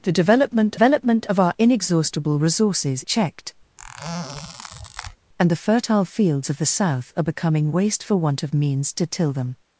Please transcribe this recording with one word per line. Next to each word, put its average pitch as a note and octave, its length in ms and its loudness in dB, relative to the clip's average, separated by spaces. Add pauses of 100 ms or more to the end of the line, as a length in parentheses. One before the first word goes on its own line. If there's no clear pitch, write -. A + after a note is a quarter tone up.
The F3+ 200 2
development A3 560 2
development A#3 520 2
of F#3+ 120 0
our F3+ 200 4
inexhaustible E3 800 2
resources D#3+ 680 0
checked, - 520 -4 (1900)
and F3 80 4
the E3 80 2
fertile G#3+ 480 0
fields D#3 460 0
of C#3+ 80 -2
the D#3 80 -2
South C#3+ 500 -2
are E3 80 -2
becoming D3+ 480 0
waste G3 320 -2
for G3+ 140 0
want D3 260 -2
of D3 100 -4
means C#3+ 400 0
to E3+ 120 -2
till D#3 260 -2
them. B2+ 240 -6 (240)